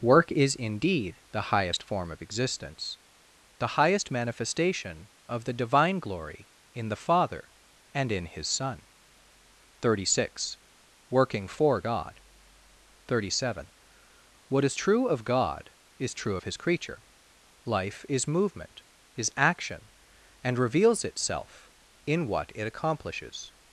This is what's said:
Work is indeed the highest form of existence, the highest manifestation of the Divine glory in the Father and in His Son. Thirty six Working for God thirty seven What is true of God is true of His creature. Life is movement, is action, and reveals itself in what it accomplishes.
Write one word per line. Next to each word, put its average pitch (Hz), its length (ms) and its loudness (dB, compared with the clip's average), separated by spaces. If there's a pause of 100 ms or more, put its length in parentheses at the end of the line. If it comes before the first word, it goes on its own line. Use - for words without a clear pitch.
Work 131 300 8
is 139 240 2
indeed 113 600 0 (140)
the 104 220 -2
highest 95 300 0
form 90 280 -6
of 80 120 -12
existence, 101 760 -6 (600)
the - 180 -2
highest 175 320 2
manifestation 117 1000 -4 (200)
of 120 140 -6
the 127 100 -4
Divine 139 460 2
glory 85 500 -10 (240)
in 113 160 -6
the 107 60 -2
Father - 560 0 (420)
and 135 180 -2
in 90 140 -2
His 80 220 -10
Son. 131 340 -4 (1000)
Thirty 110 500 2
six - 240 -8 (540)
Working 127 360 4
for 131 340 2
God 110 420 -4 (880)
thirty 107 340 0
seven 110 280 -6 (760)
What 135 160 4
is 139 140 2
true 233 320 4
of 117 180 0
God 113 460 0 (280)
is 127 140 -2
true 101 240 -4
of 90 80 -4
His - 140 -6
creature. - 480 -4 (600)
Life 101 440 -2
is 135 180 0
movement, 165 560 -2 (340)
is 110 200 -4
action, - 540 0 (520)
and 123 160 0
reveals 156 460 4
itself - 680 -6 (340)
in 156 220 0
what 85 300 -2
it 107 100 -4
accomplishes. - 840 -6 (220)